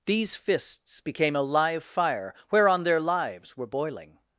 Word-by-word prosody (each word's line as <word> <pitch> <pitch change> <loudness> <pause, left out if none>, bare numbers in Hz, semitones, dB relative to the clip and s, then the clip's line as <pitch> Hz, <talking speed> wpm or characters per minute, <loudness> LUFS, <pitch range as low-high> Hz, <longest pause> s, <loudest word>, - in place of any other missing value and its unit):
These 210 +1 +1
fists 425 +4 -2
became 155 -3 -1
a 140 - +2
live 155 +3 +1
fire 160 - -2 0.2
whereon 200 -4 +5
their 170 -2 +3
lives 165 - -3
were 125 -1 -7
boiling. 135 - -7
160 Hz, 150 wpm, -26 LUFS, 140-180 Hz, 0.2 s, whereon